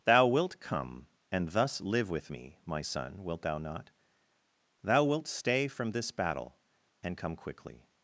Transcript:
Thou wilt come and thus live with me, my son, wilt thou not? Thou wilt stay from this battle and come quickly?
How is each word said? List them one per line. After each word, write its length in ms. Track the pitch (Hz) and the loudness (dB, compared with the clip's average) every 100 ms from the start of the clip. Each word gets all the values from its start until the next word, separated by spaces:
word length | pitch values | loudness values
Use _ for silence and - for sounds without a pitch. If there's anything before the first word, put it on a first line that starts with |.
Thou 200 | - 120 | 8 8
wilt 340 | 127 135 185 - | 8 4 0 -6
come 480 | - 90 64 64 71 _ _ | -4 -4 -4 -10 -16 _ _
and 180 | 92 82 | -2 0
thus 300 | 98 135 - | 2 2 0
live 300 | 95 117 101 | 0 0 0
with 240 | 80 - | -4 -4
me, 300 | 65 64 - | -12 -12 -16
my 180 | - 78 | -6 -6
son, 440 | 73 - 64 92 | -4 -6 -6 -8
wilt 200 | 90 85 | -6 -4
thou 160 | 82 76 | -4 -4
not? 320 | 78 80 - _ _ _ _ _ _ _ _ _ | -6 -10 -12 _ _ _ _ _ _ _ _ _
Thou 220 | 98 127 | 2 4
wilt 220 | 147 147 147 | 4 0 -4
stay 420 | - - 131 139 | -4 0 2 0
from 240 | - 117 | -4 -4
this 180 | 120 113 | -2 -4
battle 460 | - 87 71 62 _ _ _ _ _ | -2 -2 -2 -6 _ _ _ _ _
and 160 | 87 87 | -8 -6
come 200 | 82 80 | -6 -6
quickly? 500 | - - - 60 _ _ | -10 -10 -14 -18 _ _